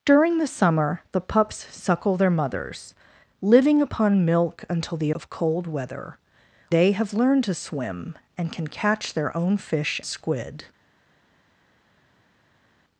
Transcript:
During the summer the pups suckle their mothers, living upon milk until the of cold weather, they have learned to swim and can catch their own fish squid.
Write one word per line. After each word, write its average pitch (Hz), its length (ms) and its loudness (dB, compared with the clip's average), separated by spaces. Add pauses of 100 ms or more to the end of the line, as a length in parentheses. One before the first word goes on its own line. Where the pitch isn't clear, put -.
During 320 360 6
the 320 80 0
summer 165 540 0 (100)
the 180 100 -2
pups - 480 -2
suckle - 480 -2
their 185 140 4
mothers, 120 640 -4 (440)
living 269 440 6
upon 202 420 2
milk 170 460 0
until 170 260 -4
the 156 180 -2
of - 160 -8
cold 170 360 -2
weather, 135 520 -8 (520)
they 170 220 4
have 202 220 -2
learned 254 320 2
to 196 80 -2
swim 131 640 -6 (220)
and 165 140 -4
can 160 160 -6
catch 214 460 -4
their 151 220 -4
own 180 220 0
fish - 480 -4
squid. - 600 -8 (2250)